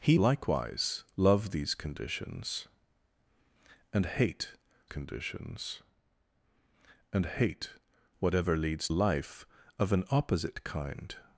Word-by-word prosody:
He 160 +1 +8
likewise 130 +5 +2
love 100 +2 +6
these 75 -5 0
conditions 75 -2 -5 1.2
and - - +3
hate - - 0 0.3
conditions 70 -2 -7 1.3
and - - +2
hate - - -1 0.4
whatever 90 -2 +3
leads 80 0 0
life 85 -4 +1 0.3
of 100 -2 +2
an 95 -1 +4
opposite 140 - +1
kind. 70 -3 -6
90 Hz, 90 wpm, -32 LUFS, 80-100 Hz, 1.3 s, He